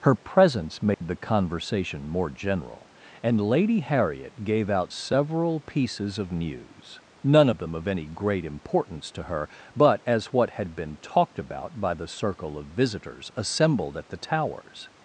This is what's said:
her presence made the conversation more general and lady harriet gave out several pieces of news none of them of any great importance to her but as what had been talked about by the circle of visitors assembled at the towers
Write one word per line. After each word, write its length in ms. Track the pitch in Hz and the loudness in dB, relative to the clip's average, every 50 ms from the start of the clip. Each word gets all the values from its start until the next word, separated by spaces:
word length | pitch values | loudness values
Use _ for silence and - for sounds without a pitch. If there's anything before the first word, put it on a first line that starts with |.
her 140 | - 143 127 | 6 6 4
presence 640 | - - - - 185 190 175 123 107 80 78 - - | 4 0 2 6 8 8 8 6 0 -4 -6 -6 0
made 260 | - 104 101 - 85 | 2 2 2 2 0
the 80 | 82 90 | -4 -4
conversation 920 | - - - 113 104 92 82 82 82 - - 117 101 90 - - 73 69 | -6 -2 0 2 2 2 0 -2 -6 -4 -2 -2 -2 -2 -2 -6 -8 -6
more 240 | 76 80 90 90 76 | -4 -2 -2 -2 -2
general 580 | 67 - - 98 98 87 65 60 57 - - - - - - - - - | -4 -4 -2 0 0 0 -2 -6 -14 -18 -20 -20 -20 -20 -20 -20 -16 -4
and 180 | - 117 120 107 | 0 0 2 2
lady 420 | 104 104 120 156 202 214 233 208 | 2 4 4 4 4 2 2 0
harriet 600 | 135 127 151 131 107 82 71 67 65 - - - 101 | 0 2 2 2 2 2 0 -6 -12 -14 -12 -8 -2
gave 240 | 107 107 110 107 | 0 0 0 2
out 260 | 95 101 92 90 - | 2 0 0 0 -2
several 680 | - - - - 135 135 147 151 160 165 170 170 165 156 | -6 -12 -4 0 2 2 2 2 0 -2 0 0 -2 -4
pieces 580 | - - - 151 131 117 - - 101 101 95 | -6 -4 0 0 0 0 -2 -4 -6 -4 -4
of 140 | 104 101 87 | -4 -4 -4
news 680 | 90 82 82 80 69 60 58 - - - - - - - _ _ _ - | -2 -2 -2 -4 -6 -8 -14 -18 -20 -20 -20 -20 -20 -20 _ _ _ -4
none 280 | - 139 147 151 147 | 2 6 6 8 8
of 100 | 127 104 | 6 4
them 160 | - 90 80 82 | 0 -4 -6 -6
of 140 | 82 82 | -4 -2
any 180 | 98 98 90 78 | -2 -2 -2 -4
great 400 | 76 80 85 101 104 101 92 82 | -8 -8 -4 -2 0 0 0 -4
importance 680 | 78 73 73 - - - 180 - - 170 147 - - - | -6 -10 -12 -8 -2 0 0 0 -2 -10 -12 -12 -12 -12
to 100 | 98 82 | -12 -8
her 260 | 92 87 76 76 - - - - - - | -6 -4 -4 -4 -6 -10 -20 -20 -12 2
but 280 | 117 - 143 110 98 - | 4 6 6 6 4 0
as 220 | 127 120 110 101 | 0 0 0 0
what 240 | - - 123 113 - | 0 2 2 2 2
had 240 | - - 104 87 80 | 0 -6 -6 -6 -6
been 240 | 85 82 78 76 - | -8 -8 -8 -10 -12
talked 380 | - - - 175 170 - - - | -14 0 2 2 2 2 -2 -12
about 420 | 80 65 69 69 73 - - 117 | -10 -8 -10 -10 -10 -10 -6 -4
by 140 | 101 90 85 | -2 -2 -2
the 120 | 78 85 | -4 -6
circle 520 | 78 - - - 104 90 - - 78 76 76 | -10 -6 -4 -4 -4 -4 -4 -8 -8 -8 -10
of 80 | 73 | -10
visitors 640 | 71 80 101 131 127 107 85 - 71 60 65 - - - - | -8 0 0 0 0 0 -8 -10 -12 -16 -14 -18 -12 -8 -6
assembled 580 | 104 - - - 156 160 147 107 80 71 71 | -6 -4 2 2 4 4 4 2 0 -4 -6
at 140 | 80 - - | -10 -10 -10
the 80 | - 85 | -12 -12
towers 720 | - - 156 160 151 104 - - - - - - - - - - | -6 -4 -2 -2 -2 -4 -6 -10 -16 -18 -20 -18 -20 -20 -20 -20